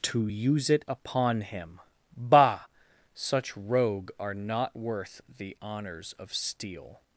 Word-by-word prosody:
"To 115 -3 0
use 130 +8 0
it 150 - +4
upon 125 -3 -1
him! 90 -3 -12 0.4
Bah, 130 +3 +7 0.5
such 135 -2 -2
rogue 100 -2 -1
are 100 0 -6
not 110 +5 -4
worth 115 -4 -7 0.2
the 95 -1 -12
honours 100 -5 -10
of - - -15
steel." - - -6
110 Hz, 125 wpm, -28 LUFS, 100-125 Hz, 0.5 s, Bah